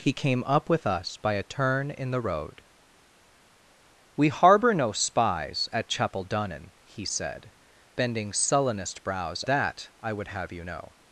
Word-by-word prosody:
He 140 - +2
came 130 -4 0
up 145 +3 +2
with 165 -2 +1
us 90 +1 -2
by 105 - -1
a 100 -1 -2
turn 135 +3 -1
in 135 -2 -7
the 125 0 -1
road. 110 - -6 1.5
'We 150 +2 +5
harbour 205 +10 +8
no 140 - 0
spies - - +1
at - - -3
Chapeldonnan,' 95 +1 -3
he - - -13
said, - - -4 0.4
bending 115 -5 -2
sullenest 125 -7 +1
brows - - -4
that - - 0
I 110 -1 -4
would 105 -3 -8
have 95 -4 -7
you 85 -1 -12
know. 85 -2 -12
125 Hz, 150 wpm, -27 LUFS, 100-140 Hz, 1.5 s, harbour